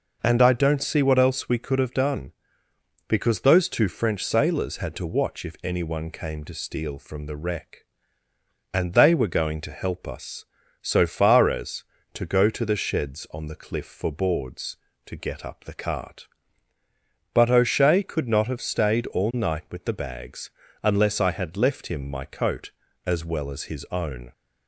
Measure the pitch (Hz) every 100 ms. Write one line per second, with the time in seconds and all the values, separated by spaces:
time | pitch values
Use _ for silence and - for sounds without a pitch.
0 | _ _ 113 120 127 123 139 143 - 147
1 | 131 127 131 131 - 123 - 131 127 -
2 | 139 123 67 _ _ _ _ _ _ _
3 | _ 110 120 110 135 170 - - 101 -
4 | 113 101 - 113 151 160 69 - 85 -
5 | 82 113 123 - 85 - 92 90 82 80
6 | 80 - 82 76 73 80 - - 78 69
7 | - 76 73 76 85 82 _ - _ _
8 | _ _ _ _ _ _ _ 92 90 104
9 | 147 165 104 82 78 78 80 76 92 87
10 | 76 64 - - _ _ _ _ - 101
11 | 85 - 101 123 90 64 60 - _ _
12 | _ - 90 95 107 - 107 107 - 90
13 | 71 69 - 80 76 78 - 80 - -
14 | 85 76 95 82 64 - - - _ _
15 | - 82 76 69 67 - - - 85 73
16 | - - - _ _ _ _ _ _ _
17 | _ _ _ 120 120 123 120 - 139 185
18 | 196 - 127 107 107 123 - - 104 113
19 | 117 90 104 123 98 78 - - - 87
20 | 69 62 64 - - _ _ _ 107 101
21 | 104 - 95 87 87 98 127 - - 78
22 | 69 67 67 - 113 67 - _ _ _
23 | - 87 80 80 71 71 - 76 - 90
24 | 80 64 60 _ _ _